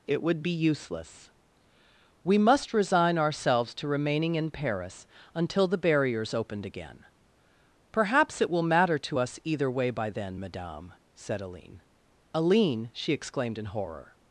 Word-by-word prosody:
It 145 Hz, -, 0 dB
would 165 Hz, 0 st, 0 dB
be 175 Hz, -, -2 dB
useless. 155 Hz, -, -3 dB, 0.9 s
We 195 Hz, +4 st, +4 dB
must 240 Hz, +7 st, +5 dB
resign 180 Hz, -5 st, +4 dB
ourselves 125 Hz, -6 st, +1 dB
to 150 Hz, -, -7 dB
remaining 150 Hz, +3 st, 0 dB
in 160 Hz, 0 st, -2 dB
Paris 95 Hz, -12 st, -6 dB, 0.3 s
until 170 Hz, +4 st, +1 dB
the 205 Hz, +2 st, 0 dB
barriers 135 Hz, -, +1 dB
opened 110 Hz, -3 st, -5 dB
again." 80 Hz, -10 st, -13 dB, 0.9 s
"Perhaps 245 Hz, +8 st, +3 dB
it -, -, +3 dB
will 170 Hz, -1 st, +1 dB
matter 165 Hz, 0 st, +4 dB
to 130 Hz, -, -3 dB
us 125 Hz, -1 st, -2 dB
either 145 Hz, -4 st, -1 dB
way 125 Hz, -1 st, -1 dB
by 110 Hz, -2 st, -4 dB
then, 95 Hz, -2 st, -8 dB
madame," 90 Hz, -3 st, -12 dB, 0.2 s
said 105 Hz, -2 st, -7 dB
Aline. 90 Hz, -1 st, -15 dB, 0.5 s
"Aline!" 160 Hz, -, +3 dB
she 160 Hz, -, -2 dB
exclaimed 115 Hz, -5 st, -4 dB
in 110 Hz, -, -8 dB
horror. 100 Hz, -, -9 dB
145 Hz, 145 wpm, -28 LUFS, 110-170 Hz, 0.9 s, must